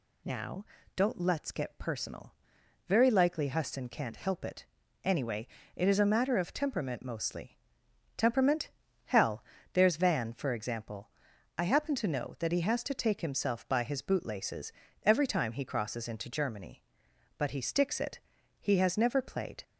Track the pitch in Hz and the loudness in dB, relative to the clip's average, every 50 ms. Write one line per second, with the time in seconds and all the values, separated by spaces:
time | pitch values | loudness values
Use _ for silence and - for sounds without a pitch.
0 | _ _ _ _ _ 143 131 110 107 110 123 196 214 - - - _ - _ - | _ _ _ _ _ -6 -6 -6 -6 -6 -8 -10 -10 -14 -20 -20 _ -12 _ 2
1 | 190 214 - - 175 180 170 151 - - - - 143 - _ _ - 165 147 - | 2 2 2 0 0 0 0 0 -4 -8 -4 -4 -4 -4 _ _ -4 -4 -4 -4
2 | - - 65 - - - _ _ _ _ _ _ _ _ _ _ _ - 190 226 | -6 -8 -10 -12 -14 -18 _ _ _ _ _ _ _ _ _ _ _ 2 4 6
3 | 254 262 226 196 175 175 - - 147 139 127 160 - - - 139 127 120 - - | 6 6 6 6 4 4 4 0 -2 0 0 -2 -4 -4 -6 -6 -8 -8 -6 -6
4 | 139 117 110 - - 190 190 - - 101 - - - _ _ _ _ _ _ _ | -6 -6 -6 -4 -4 -4 -4 -2 -4 -8 -8 -10 -18 _ _ _ _ _ _ _
5 | - 185 190 156 123 113 104 110 - - - - - - _ - 180 196 196 196 | -2 0 0 0 0 -2 -2 -4 -4 -8 -16 -20 -20 -18 _ 0 2 2 4 4
6 | 208 202 208 226 254 269 254 202 175 - - - 285 277 - 180 135 131 123 - | 4 4 4 2 2 2 0 0 0 -2 -4 -4 -4 -2 -2 -2 -2 -2 -4 -6
7 | - 127 117 107 - - - 85 64 - _ _ _ _ _ _ _ _ _ _ | -6 -8 -6 -6 -6 -6 -8 -8 -10 -12 _ _ _ _ _ _ _ _ _ _
8 | _ _ _ - - 233 233 262 262 269 302 320 - - _ _ _ _ _ _ | _ _ _ 2 2 2 4 4 4 4 2 2 -2 -12 _ _ _ _ _ _
9 | _ - - 233 156 117 107 110 _ - - - _ _ _ 180 185 185 160 151 | _ 4 6 6 6 6 0 -6 _ -20 -20 -20 _ _ _ 4 4 4 4 2
10 | 180 180 160 131 117 113 113 - - 139 123 113 - 123 117 113 - - 107 101 | 2 2 2 2 -2 -4 -6 -4 -4 -2 -2 -2 -2 -4 -4 -4 -6 -8 -12 -12
11 | - _ _ _ _ _ _ _ _ _ _ - 175 175 233 302 302 - 285 - | -12 _ _ _ _ _ _ _ _ _ _ -4 0 2 2 0 2 0 -4 -2
12 | - 180 151 127 - - - _ 165 165 165 175 165 196 233 240 - - 269 - | 0 -2 -2 -2 -4 -6 -6 _ -2 0 2 2 2 0 0 -2 -2 -6 -6 0
13 | - 226 202 - - 143 135 - - 139 117 - - _ 135 123 120 110 143 135 | 0 0 0 0 -4 -4 -4 -2 -2 -2 -4 -4 -2 _ 0 0 0 0 -4 -6
14 | - - 196 185 - - 107 98 - - - 78 71 - - - - _ _ _ | 0 0 0 0 0 -4 -6 -6 -6 -6 -8 -8 -8 -10 -14 -18 -20 _ _ _
15 | _ 196 220 254 294 - - 180 123 113 113 131 135 - - 120 107 - - 120 | _ 2 4 4 2 0 0 -2 -2 0 -2 -4 -6 -2 -2 -4 -2 -2 -6 -8
16 | 110 - 113 110 - 120 - - 147 131 110 104 92 65 62 _ _ _ _ _ | -6 -6 -8 -8 -8 -8 -4 -2 -2 -2 -4 -8 -12 -14 -14 _ _ _ _ _
17 | _ _ _ _ _ _ _ _ 147 143 - 139 - - - - 277 277 - - | _ _ _ _ _ _ _ _ -4 -4 -2 -4 -6 -2 2 2 2 2 2 -6
18 | - - - - _ _ _ _ _ _ _ _ - - 202 180 190 185 - 208 | -6 -6 -6 -14 _ _ _ _ _ _ _ _ 2 2 4 4 4 2 2 2
19 | 226 240 - 269 254 - - 123 107 98 - - - _ _ | 0 2 2 0 -2 -2 -8 -6 -6 -6 -10 -14 -18 _ _